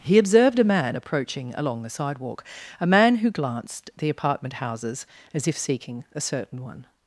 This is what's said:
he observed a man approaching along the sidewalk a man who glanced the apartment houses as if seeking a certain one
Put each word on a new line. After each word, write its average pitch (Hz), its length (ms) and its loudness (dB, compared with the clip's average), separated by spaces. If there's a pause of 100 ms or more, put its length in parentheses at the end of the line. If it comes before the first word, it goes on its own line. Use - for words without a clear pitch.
he 180 140 6
observed 226 420 6
a 240 40 6
man 185 320 2
approaching 131 600 -6
along 127 280 -4
the 113 60 -10
sidewalk 131 540 -8 (360)
a 175 80 0
man 220 300 6
who 226 140 2
glanced 127 680 -6
the 151 120 -2
apartment 143 460 -2
houses 117 500 -6 (280)
as 156 140 -2
if 156 100 -2
seeking 123 560 -6
a 147 80 -8
certain 127 420 -6
one 127 260 -14 (200)